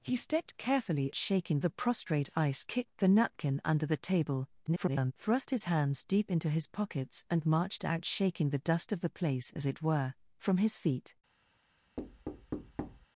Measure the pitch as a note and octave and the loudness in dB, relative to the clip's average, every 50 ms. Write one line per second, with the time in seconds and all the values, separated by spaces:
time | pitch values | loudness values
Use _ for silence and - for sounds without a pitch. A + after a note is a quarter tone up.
0 | _ - B3+ A#3 - - D4+ E4 - - - - - A#3+ C4+ C4+ - - D#3+ C#3+ | _ -2 -2 -2 0 0 -2 -2 -2 -4 -18 -8 -2 0 0 0 2 0 0 0
1 | C3+ C3 - - - - G3 F#3+ - - D3 C#3+ D3+ E3 - - - A#3+ B3 - | 0 -2 -2 -2 0 2 0 0 2 0 0 2 2 0 -2 0 -2 0 0 0
2 | - - D#3+ D3 C#3+ - - E3 D#3 C#3+ C3+ - - - - B3+ A#3+ _ _ - | -2 0 0 0 0 0 0 0 2 2 0 -2 -4 -2 -4 -4 -4 _ _ 2
3 | G3 F#3 G3 G#3+ A#3 - _ - - C#3+ C3+ - - D#3+ D#3 D3+ D#3 C#3+ D#3+ - | 4 6 6 6 4 2 _ -4 -2 -2 -2 0 0 0 2 2 2 0 0 -2
4 | - - F#3+ F3 D3+ - C3+ C3 C3+ - - - _ D#3 D#3+ - - E3+ C3+ C#3 | 0 0 2 2 2 2 0 -2 -2 -6 -10 -12 _ -2 -2 0 0 0 0 2
5 | C3 B2+ - - - G#3+ A3+ C4 - - C4+ A3 - F3 F3 D#3 C#3+ C#3 C#3 - | 0 -2 -2 -4 0 0 0 0 0 -2 -2 -2 0 0 2 2 2 2 0 -2
6 | - - G3 G3+ G#3 - F3+ D#3+ - D#3 D3+ E3 - - - - G#3 - - C3+ | -2 0 0 0 2 2 -2 0 0 0 0 0 -2 -4 -4 -6 -6 -4 -4 -6
7 | C3 - - - - _ F3+ E3 D3+ D#3 D#3 D#3+ F3 - - - - D3+ E3 E3 | -6 -4 -8 -10 -4 _ -2 0 2 4 2 2 2 -2 -4 -4 -2 -2 -2 -2
8 | E3+ - - - G3 F#3 - - D3+ C#3+ C#3+ C#3 _ - E3 E3+ - - G#3 E3+ | -2 -4 0 2 0 0 2 0 0 0 0 0 _ 0 0 0 0 -2 -4 -2
9 | - E3+ _ - F3+ D3+ C3+ B2+ A#2+ - - - C#3+ C#3 C3+ - D#3 D#3+ D#3+ D3 | -2 -6 _ -2 -2 0 0 0 -4 -6 -6 -2 -2 -2 -2 0 0 0 2 2
10 | C3+ C3 C3 _ - - _ _ - - F#3 F3+ G#3 A3 - - - E3 C3 - | 0 -2 -6 _ -20 -20 _ _ 0 0 2 2 2 0 0 0 0 0 0 0
11 | _ - - _ _ _ _ _ _ _ _ _ _ _ _ _ _ _ _ - | _ -12 -20 _ _ _ _ _ _ _ _ _ _ _ _ _ _ _ _ -12
12 | - - - - _ - - - - _ - - - - - - - - - - | -12 -12 -16 -16 _ -14 -14 -14 -10 _ -10 -10 -10 -12 -12 -12 -12 -12 -14 -20
13 | - _ _ | -20 _ _